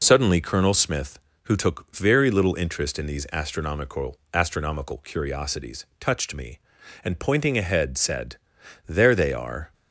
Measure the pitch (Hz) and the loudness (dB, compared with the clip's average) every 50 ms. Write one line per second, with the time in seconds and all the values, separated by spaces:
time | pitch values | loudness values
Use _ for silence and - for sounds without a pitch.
0 | - - 131 131 131 101 87 82 76 - - 95 95 95 101 - - - 80 71 | 6 6 6 6 6 4 4 2 2 0 0 2 2 4 4 2 0 0 -2 -4
1 | 65 - - - _ _ _ _ _ - 107 92 - 95 - - - _ - - | -4 -8 -12 -20 _ _ _ _ _ -2 -2 2 2 -2 -2 -2 -18 _ -12 0
2 | 92 104 117 135 139 131 104 95 92 92 85 82 90 82 - - 73 71 - - | 2 4 4 6 4 4 4 4 4 4 2 0 -4 -4 -2 -4 -4 -4 -4 -6
3 | 76 73 73 71 76 - - 80 76 71 - 82 78 76 76 73 71 67 - 73 | -6 -4 -6 -6 -8 -6 -6 -6 -6 -4 -6 -4 -4 -4 -4 -6 -8 -8 -6 -6
4 | 67 65 67 _ _ _ - 85 87 - - 82 73 76 76 73 67 - 60 - | -6 -6 -8 _ _ _ -2 -2 -2 0 -2 -4 -4 -2 -4 -4 -6 -8 -10 -10
5 | _ - - 85 73 69 65 69 73 71 - - - 58 57 - - _ _ _ | _ -8 -6 -4 -4 -4 -4 -6 -6 -6 -6 -8 -8 -10 -12 -14 -16 _ _ _
6 | - - 123 - - - - 69 62 60 64 _ _ _ _ _ - - - - | -2 -2 -2 -2 -4 -8 -8 -10 -12 -12 -14 _ _ _ _ _ -20 -20 -20 -8
7 | - - 90 - - - 143 151 147 151 131 113 95 85 95 82 73 65 65 - | -6 -6 -4 -2 0 0 2 2 2 2 0 0 0 2 2 2 2 0 -2 -2
8 | - - 78 62 60 60 - _ _ _ _ _ - - - _ _ - 80 90 | -2 -2 -2 -4 -6 -10 -12 _ _ _ _ _ -20 -20 -20 _ _ -2 2 6
9 | 113 127 120 92 80 71 64 58 60 60 58 67 80 - _ _ _ _ | 6 6 6 6 2 0 0 -4 -6 -8 -8 -10 -10 -12 _ _ _ _